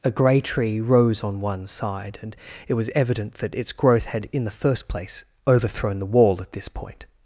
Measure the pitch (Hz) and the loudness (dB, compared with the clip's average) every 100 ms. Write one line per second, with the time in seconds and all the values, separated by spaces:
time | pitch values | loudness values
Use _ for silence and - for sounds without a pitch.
0 | 135 - 131 135 - - 113 110 113 127 | -2 2 4 4 2 -2 0 -2 4 6
1 | 120 107 104 98 101 95 95 - 107 98 | 6 2 -2 -4 -4 -4 -6 -6 -4 -6
2 | 98 - 113 - - - - 120 110 151 | -10 -12 -14 -14 -18 -18 -4 -2 0 0
3 | 123 110 104 - 107 - 120 - 135 117 | 0 -2 -4 -8 -6 -6 -8 2 4 4
4 | - 113 - 143 110 - 143 127 - - | 2 -6 -4 -4 -4 -2 0 0 -4 -8
5 | 87 - - _ - 127 117 - 110 98 | -6 -12 -14 _ 2 4 2 -2 -4 -4
6 | 95 120 110 87 87 98 - - - - | 0 6 6 4 -6 -10 -10 -10 -12 -16
7 | - _ | -20 _